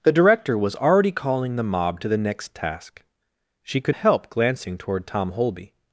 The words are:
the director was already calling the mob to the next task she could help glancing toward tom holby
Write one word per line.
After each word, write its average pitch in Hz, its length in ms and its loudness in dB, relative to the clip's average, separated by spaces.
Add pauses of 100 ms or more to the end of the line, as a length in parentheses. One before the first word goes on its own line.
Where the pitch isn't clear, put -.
the 156 80 6
director 170 460 4
was 101 180 0
already 190 360 4
calling 131 440 -2
the 120 80 -2
mob 90 360 -2
to - 80 -6
the 107 100 2
next 104 380 -6
task - 480 -10 (580)
she - 180 -4
could 135 160 -2
help 180 360 0
glancing 117 480 -2
toward 95 300 -4
tom 95 240 -4
holby 98 420 -4 (200)